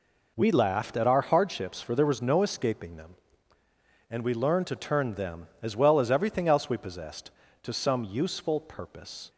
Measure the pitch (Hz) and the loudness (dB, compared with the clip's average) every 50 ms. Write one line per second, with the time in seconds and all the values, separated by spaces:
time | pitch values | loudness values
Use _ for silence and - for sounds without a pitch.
0 | _ _ _ _ _ _ _ - - - - 139 110 95 95 104 110 - - 120 | _ _ _ _ _ _ _ 2 2 4 6 6 4 4 2 -2 -4 -2 -2 2
1 | 113 123 127 139 - - 160 170 202 185 - - 95 90 - - - - 123 123 | 4 4 4 4 4 4 4 4 4 2 -2 -8 -8 -8 -8 -12 -6 -2 0 2
2 | 151 147 135 107 120 123 143 180 202 196 - - - 117 107 - - 85 85 80 | 2 2 0 -2 0 2 2 2 2 0 -2 -2 -2 -2 -2 -4 -8 -14 -14 -16
3 | 80 82 90 _ _ _ _ _ _ _ _ _ _ _ _ _ _ _ _ _ | -18 -18 -20 _ _ _ _ _ _ _ _ _ _ _ _ _ _ _ _ _
4 | _ _ 117 120 113 123 120 113 127 147 165 185 185 - 131 104 - - 147 147 | _ _ -8 -4 -2 -2 -2 0 0 0 0 0 -2 -4 -8 -10 -4 -2 -2 0
5 | 135 120 98 95 98 87 82 85 82 - _ _ - 117 101 107 139 147 156 147 | 0 -2 -4 -4 -6 -6 -6 -10 -14 -18 _ _ -10 -8 0 4 6 6 6 6
6 | 123 107 127 147 190 220 - 190 175 165 147 147 - - 127 110 - 98 85 90 | 4 2 2 2 2 0 -2 0 2 4 4 4 2 -2 -6 -4 -4 -10 -10 -10
7 | 80 73 - - - - _ _ _ _ _ _ - - 117 - - 143 131 123 | -12 -12 -12 -16 -18 -18 _ _ _ _ _ _ -12 -10 -8 -2 0 0 0 0
8 | 113 95 95 123 170 185 - - - 170 156 151 - - - - 90 - - 78 | -4 -6 -4 -4 -4 -4 -4 -6 -4 -4 -4 -4 -4 -10 -14 -14 -14 -14 -16 -20
9 | 87 - - - - - _ | -18 -16 -16 -16 -18 -18 _